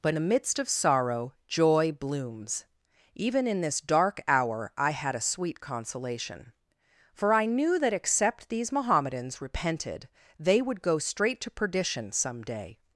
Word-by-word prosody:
But 155 -1 +1
the 155 - -1
midst 235 - +1
of 275 - -3
sorrow, 125 -5 +2
joy 160 0 +4
blooms. 135 -7 -6 0.5
Even 250 +4 0
in 205 -5 -1
this 150 -3 0
dark 165 +6 +3
hour 115 -5 +2
I 145 +1 +2
had 135 -3 -3
a 120 - -6
sweet 175 +7 -1
consolation. 120 -1 -7 0.6
For 205 +2 +2
I 220 0 +5
knew 295 +11 +2
that 255 -8 +2
except 205 +4 +2
these 230 0 -3
Mohammedans 135 - 0
repented 155 0 -5 0.3
they 185 +8 +4
would 260 -7 -4
go 165 -3 +2
straight 210 +10 0
to 240 - -5
perdition 185 - -2
some 120 0 -1
day. 110 -3 -10
155 Hz, 155 wpm, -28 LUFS, 130-215 Hz, 0.6 s, I